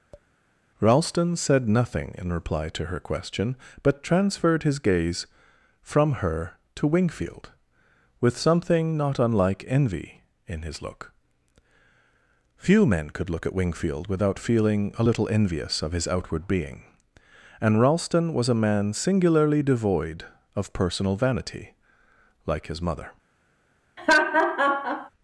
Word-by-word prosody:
Ralston 170 +9 +3
said 135 -8 +2
nothing 105 - 0
in 90 -1 -6
reply 80 -2 -4
to - - -6
her - - -7
question, 120 +7 -5 0.3
but 140 -1 +1
transferred 170 -3 +2
his 145 -2 +1
gaze 90 -8 0 0.6
from 150 -1 +2
her 80 -7 -5 0.2
to 150 - 0
Wingfield, 170 - -2 0.7
with 120 - +2
something 165 -1 +2
not 140 -2 -1
unlike 105 -6 +1
envy 135 -1 -2 0.2
in 80 - -10
his 75 -3 -10
look. - - -13 1.4
Few 205 +4 +5
men 80 -8 0
could - - -7
look - - -6
at - - -3
Wingfield 85 -2 -4
without 95 -1 -1
feeling 105 -4 +1
a 115 - +1
little 115 -2 +2
envious 105 -8 0
of 75 +2 -5
his 85 -1 -2
outward 90 -2 -4
being, 85 -11 -4 0.8
and 110 0 +3
Ralston 165 +4 +2
was 120 -2 0
a 125 - +4
man 105 -2 +1
singularly 155 - +3
devoid 100 - -1 0.3
of - - -5
personal 95 +2 -1
vanity, 130 +3 -3 0.7
like - - -4
his 80 0 -9
mother. 85 -4 -6
110 Hz, 125 wpm, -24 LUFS, 90-150 Hz, 1.4 s, Few